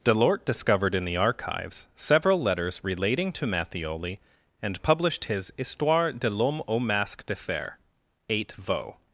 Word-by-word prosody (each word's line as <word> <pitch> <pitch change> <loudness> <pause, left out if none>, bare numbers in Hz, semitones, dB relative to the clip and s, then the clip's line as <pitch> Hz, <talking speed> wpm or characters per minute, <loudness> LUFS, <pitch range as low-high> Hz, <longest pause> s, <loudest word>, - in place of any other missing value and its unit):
Delort 120 - +4
discovered 100 -6 +2
in 90 -1 0
the 85 0 -2
archives - - -1
several 170 +5 +4
letters 90 - 0
relating 100 - 0
to - - -4
Matthioli, 85 +1 -3 0.4
and 95 -3 -4
published 165 +2 +3
his 95 -4 -3
Histoire 155 +5 +2
de 120 -1 -1
l'Homme 135 +9 0
au 110 +2 +1
Masque 105 -4 -1
de - - -3
Fer - - -5 0.5
(eight 110 -1 -1
vo). 100 - -4
110 Hz, 145 wpm, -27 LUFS, 95-150 Hz, 0.5 s, Delort